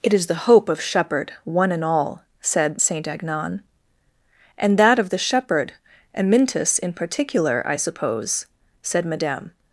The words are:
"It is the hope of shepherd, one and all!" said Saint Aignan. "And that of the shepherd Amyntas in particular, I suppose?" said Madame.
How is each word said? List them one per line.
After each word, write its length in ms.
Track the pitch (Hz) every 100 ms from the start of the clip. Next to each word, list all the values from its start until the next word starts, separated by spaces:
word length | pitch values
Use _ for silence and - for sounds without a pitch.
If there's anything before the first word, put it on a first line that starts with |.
"It 100 | 214
is 140 | 202 170
the 80 |
hope 320 | 165 - 233 -
of 140 | 156
shepherd, 520 | - 190 165 147 - -
one 280 | - 170 185
and 120 | 170
all!" 400 | 160 160 143 - _ _
said 400 | - 170 151 -
Saint 280 | - 160 156
Aignan. 560 | 151 160 156 - 202 _ _ _ _ _ _ _ _ _ -
"And 200 | 202 202
that 220 | 214 240
of 100 | 185
the 80 | 185
shepherd 560 | - 254 - 160 123 - _ - _
Amyntas 640 | - 190 233 262 - - -
in 140 | 180
particular, 760 | 175 175 - 285 202 156 123 -
I 100 | 147
suppose?" 680 | - - 143 110 - - - _ _ _
said 240 | - 175
Madame. 460 | 170 156 156 135 185 _ _